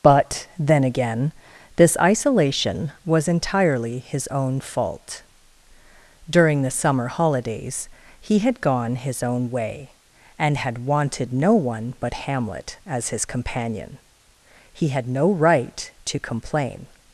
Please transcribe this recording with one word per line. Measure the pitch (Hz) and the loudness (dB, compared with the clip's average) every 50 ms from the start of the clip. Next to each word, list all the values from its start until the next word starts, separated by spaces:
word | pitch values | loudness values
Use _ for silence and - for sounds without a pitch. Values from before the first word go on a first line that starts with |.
| - | 8
But, | 147 139 139 - - - - - - - | 8 6 6 4 0 -6 -10 -10 -12 -8
then | - 151 143 156 143 135 | -4 2 2 4 4 4
again, | 131 123 131 123 117 113 117 135 156 - - - - - - - - - | 2 0 0 -2 -2 0 -2 -2 -4 -4 -8 -20 -20 -20 -20 -20 -8 6
this | - 170 165 - - | 6 6 6 6 4
isolation | 165 180 214 - - 294 262 208 151 139 139 - - 110 87 - - 143 - - _ | 4 4 2 2 2 2 4 4 2 2 0 0 -2 -2 -2 -2 -6 -8 -8 -10 _
was | 170 160 160 147 | 0 0 2 2
entirely | 180 170 170 - - - 196 190 165 135 120 117 117 120 127 - | 2 0 0 0 0 0 2 2 2 2 0 -2 -4 -6 -8 -8
his | - - 139 - - | -6 -6 -6 -6 -4
own | - 139 135 131 131 135 | -4 -2 -2 0 -2 -4
fault. | - - - 127 117 87 - - _ - - - - _ _ _ _ _ _ _ _ _ - - - - - - - - _ _ - 170 | -6 -4 -4 -2 -2 -2 -4 -8 _ -16 -18 -18 -18 _ _ _ _ _ _ _ _ _ -20 -20 -20 -20 -20 -20 -20 -20 _ _ -14 2
During | 147 175 170 156 147 143 | 4 6 6 6 4 2
the | 135 127 | 0 0
summer | - - - 156 139 127 120 123 | -2 0 0 2 2 2 -2 -4
holidays | - - 170 160 143 127 113 113 110 - - 123 - - - - - - - - - - | -2 0 2 2 2 0 -2 -4 -8 -8 -8 -10 -10 -10 -12 -12 -18 -20 -20 -20 -20 -20
he | - - 214 208 | -2 0 2 2
had | 202 262 240 - | 2 2 0 0
gone | - 151 131 123 117 117 123 | 0 0 0 2 0 -2 -4
his | 120 123 139 123 - | -4 -4 -6 -4 -2
own | 123 120 123 123 123 120 | -2 -2 0 -2 -2 -2
way, | 123 123 113 104 - - 139 - _ _ _ _ _ _ _ - _ - | -4 -4 -4 -4 -8 -10 -16 -20 _ _ _ _ _ _ _ -20 _ -2
and | 160 147 147 135 | 0 0 0 0
had | - 131 117 120 120 | -2 -4 -4 -4 -2
wanted | 135 147 147 147 139 - - 131 120 | 0 0 0 0 -2 -2 -4 -6 -2
no | 127 131 151 190 233 | -2 2 4 4 4
one | 214 147 120 113 110 113 123 127 - | 4 2 -2 -4 -6 -8 -10 -8 -6
but | - 120 - | -6 -6 -6
Hamlet | - - - 139 131 120 107 90 64 - - - - - | -6 -6 -4 -4 -4 -4 -6 -8 -10 -12 -14 -18 -16 -12
as | 190 139 120 - - | -8 -6 -6 -4 -4
his | 123 107 - | -6 -6 -6
companion. | - - 127 120 - - 131 117 117 110 98 - - 139 - _ _ _ _ _ _ _ _ _ _ - - - _ | -4 -6 -6 -6 -4 -6 -4 -4 -4 -6 -8 -10 -14 -18 -20 _ _ _ _ _ _ _ _ _ _ -20 -20 -20 _
He | - - 170 151 | -6 -4 -2 -2
had | 131 139 117 123 | -2 -2 -4 -2
no | 127 135 151 185 | -2 2 2 2
right | 208 160 156 165 170 135 120 - - - - - _ _ - | 2 4 4 4 4 4 2 -4 -10 -14 -14 -14 _ _ -10
to | - - - | -8 -6 -6
complain. | - - 120 113 - - - 151 139 117 - - 135 - - _ _ _ | -6 -6 -6 -8 -6 -4 -2 -2 -2 -4 -8 -12 -18 -20 -20 _ _ _